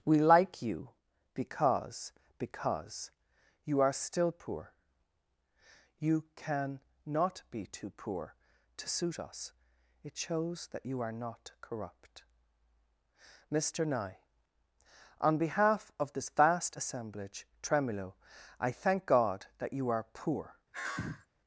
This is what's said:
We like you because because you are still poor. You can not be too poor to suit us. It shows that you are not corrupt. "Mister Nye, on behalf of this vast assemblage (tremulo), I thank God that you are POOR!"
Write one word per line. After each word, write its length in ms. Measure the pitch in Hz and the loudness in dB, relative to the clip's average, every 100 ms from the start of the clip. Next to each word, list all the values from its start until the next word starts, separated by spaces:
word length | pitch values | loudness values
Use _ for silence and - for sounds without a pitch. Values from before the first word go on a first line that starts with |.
We 140 | - 151 | 4 6
like 460 | 156 170 190 - | 8 8 6 -2
you 280 | 120 82 120 _ _ _ _ | -4 -4 -8 _ _ _ _
because 760 | - 123 - 147 98 - - - _ _ _ | -8 -8 2 2 2 -2 -12 -14 _ _ _
because 720 | - - 131 87 - - - _ _ _ _ _ | -8 -4 -2 -2 -6 -14 -14 _ _ _ _ _
you 140 | - 139 | -2 4
are 120 | 135 | 4
still 380 | 135 - - 170 | 2 -6 0 0
poor. 420 | 160 - 80 92 _ _ _ _ _ _ _ _ _ - - _ _ | -2 -8 -8 -10 _ _ _ _ _ _ _ _ _ -20 -20 _ _
You 260 | 151 160 156 | 0 0 -2
can 460 | - - 143 139 135 _ _ | -14 -4 -4 -4 -8 _ _
not 380 | - 147 185 - _ | -4 0 0 -2 _
be 160 | 120 92 | -10 -10
too 240 | - 104 | -10 -12
poor 440 | - - 90 78 - _ _ _ - | -8 -6 -6 -6 -14 _ _ _ -12
to 120 | - | -8
suit 300 | - 175 156 | -4 -4 -6
us. 340 | 82 - - _ _ _ _ _ | -12 -12 -14 _ _ _ _ _
It 140 | 147 - | -14 -10
shows 500 | - 160 165 175 - | -4 -2 -2 -6 -10
that 180 | - 127 | -10 -6
you 140 | 131 | -4
are 100 | 113 | -4
not 400 | 113 120 110 - _ | -4 -8 -10 -20 _
corrupt. 640 | - 113 92 _ - - _ _ _ _ _ _ _ _ _ _ - - _ | -10 -8 -8 _ -20 -20 _ _ _ _ _ _ _ _ _ _ -20 -20 _
"Mister 340 | 151 151 - | -2 0 -2
Nye, 360 | 156 127 95 - _ _ _ _ _ _ _ - - _ | 0 0 -4 -8 _ _ _ _ _ _ _ -20 -20 _
on 180 | 151 156 | 2 2
behalf 540 | 160 196 214 214 - - | 0 4 4 4 -4 -6
of 140 | 143 | -4
this 180 | 139 - | -4 -2
vast 420 | - 151 175 - 143 | 6 6 6 -2 -6
assemblage 720 | - 127 113 104 98 - - _ | -8 -6 -8 -10 -10 -12 -20 _
(tremulo), 540 | - 151 131 101 92 - - - - - | 0 2 2 -2 -6 -12 -20 -20 -20 -4
I 100 | 127 | -4
thank 340 | 123 196 190 | 0 0 0
God 420 | - 127 110 95 - _ | 4 4 6 -2 -10 _
that 140 | - | -6
you 160 | 135 123 | -2 0
are 160 | 113 | -2
POOR!" 560 | - - - 120 - - _ - - - - - _ _ | -4 -6 -4 -4 -6 -18 _ -10 -8 -6 -6 -8 _ _